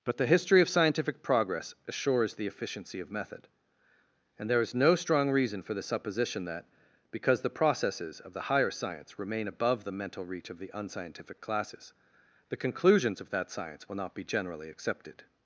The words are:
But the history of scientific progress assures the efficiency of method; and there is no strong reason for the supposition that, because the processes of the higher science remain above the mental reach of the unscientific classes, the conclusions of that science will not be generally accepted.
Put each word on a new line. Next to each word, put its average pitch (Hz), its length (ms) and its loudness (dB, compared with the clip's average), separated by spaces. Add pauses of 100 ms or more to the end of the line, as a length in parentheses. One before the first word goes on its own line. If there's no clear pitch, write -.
But - 140 -2
the 127 100 0
history 180 340 6
of - 80 4
scientific 156 520 2
progress 98 540 0 (120)
assures 123 460 2
the 104 140 -4
efficiency 101 520 -8
of 85 120 -8
method; - 360 -8 (920)
and 107 100 -4
there 120 120 4
is 110 120 -2
no 139 220 6
strong 147 340 2
reason 123 320 0
for 104 140 -6
the 95 80 -4
supposition 110 640 -2
that, 85 200 -8 (460)
because 120 320 0
the 123 100 -2
processes 101 640 0
of 90 140 -16
the 92 160 -8
higher 131 220 2
science 85 480 -8
remain 107 280 -4
above 117 360 0
the 98 80 -6
mental 98 340 -6
reach 87 240 -8
of 87 80 -10
the 95 160 -12
unscientific 92 680 -8
classes, - 540 -6 (560)
the 123 80 -4
conclusions 135 640 4
of 95 80 -14
that 92 220 -2
science 80 360 -10
will 98 80 -8
not 98 200 -6
be 98 80 -8
generally 85 480 -4
accepted. - 540 -8 (200)